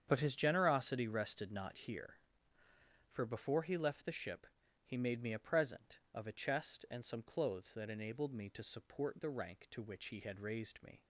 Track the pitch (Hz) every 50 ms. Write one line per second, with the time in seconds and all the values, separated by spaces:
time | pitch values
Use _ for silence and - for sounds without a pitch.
0 | _ - 147 127 147 147 - - - 151 160 185 185 170 143 131 127 - 135 127
1 | 120 110 107 110 104 - - - 107 95 107 98 95 - - - - - 110 78
2 | - - - - _ _ _ _ _ _ _ _ - - - - - - - -
3 | _ _ - - 123 113 120 110 - - 139 160 156 165 185 170 156 147 143 -
4 | - - 160 - - 104 87 - - - _ _ _ _ _ _ _ - 127 123
5 | 123 123 120 120 120 117 110 110 - - - 160 156 123 101 - - _ - -
6 | _ _ - 113 104 110 104 - - - 135 131 - - - - - - 120 123
7 | 120 - - 117 117 - - 170 156 123 95 92 - - - 113 107 104 110 107
8 | 110 110 117 135 147 139 131 110 101 101 _ - 107 - - 113 - _ - -
9 | 139 143 - - - 156 135 120 95 90 90 _ - _ - 123 107 107 98 -
10 | - - 113 101 - 107 98 98 101 107 110 113 110 - - - - - - -
11 | _